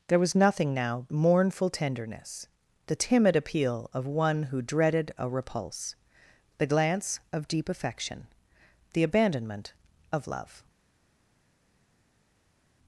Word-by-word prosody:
There 175 0 +5
was 180 -1 +2
nothing 195 -7 +5
now 125 -1 -2
mournful 180 +4 +4
tenderness 125 -10 -6 0.4
the 155 - -2
timid 210 -2 +5
appeal 130 -6 -1
of 130 +1 -4
one 155 +1 +1
who 135 -2 -4
dreaded 160 +4 +1
a - - -4
repulse, 115 - -6 0.6
the 150 - +2
glance 155 +7 +1
of 155 -2 -5
deep 160 +2 -2
affection, 135 -10 -6 0.7
the 165 - +2
abandonment 135 - +1 0.4
of - - -3
love. - - -10
155 Hz, 110 wpm, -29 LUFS, 130-175 Hz, 0.7 s, There